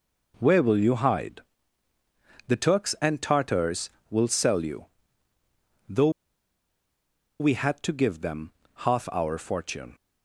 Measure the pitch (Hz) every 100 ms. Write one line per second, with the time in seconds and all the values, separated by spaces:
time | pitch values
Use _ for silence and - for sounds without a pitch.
0 | _ _ _ _ 123 185 120 104 107 123
1 | 131 92 53 - _ _ _ _ _ _
2 | _ _ _ - - 127 - 196 - -
3 | 151 151 - 147 131 95 82 90 - _
4 | _ 110 117 - 127 95 80 71 - _
5 | _ _ _ _ _ _ _ _ - 101
6 | 151 - _ _ _ _ _ _ _ _
7 | _ _ _ _ 147 123 139 - - 143
8 | 127 80 85 78 78 _ _ - 117 123
9 | - 90 80 80 - 92 - - 62 -
10 | _ _